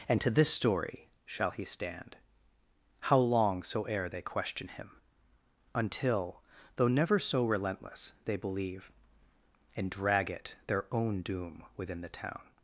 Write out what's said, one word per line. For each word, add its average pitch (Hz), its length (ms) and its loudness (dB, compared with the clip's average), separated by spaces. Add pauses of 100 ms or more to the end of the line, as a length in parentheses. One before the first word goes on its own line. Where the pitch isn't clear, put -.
And 113 140 4
to - 80 2
this 143 220 6
story - 580 0 (160)
shall 95 260 -2
he 98 140 -6
stand, - 520 -8 (840)
How - 160 4
long 113 460 4
soe'er 104 460 -2
they 90 120 -8
question - 480 -4
him, 104 220 -12 (840)
until, 107 680 -2 (340)
Though 123 100 4
never 156 320 4
so 123 260 2
relentless, 98 680 -2 (120)
they 104 120 -2
believe, 95 540 -6 (840)
And 95 160 -2
drag 98 400 0
it, - 240 -12 (120)
their 98 260 0
own 113 300 -2
doom, 87 420 -6 (140)
within 87 240 -8
the 85 80 -10
town. - 320 -8 (220)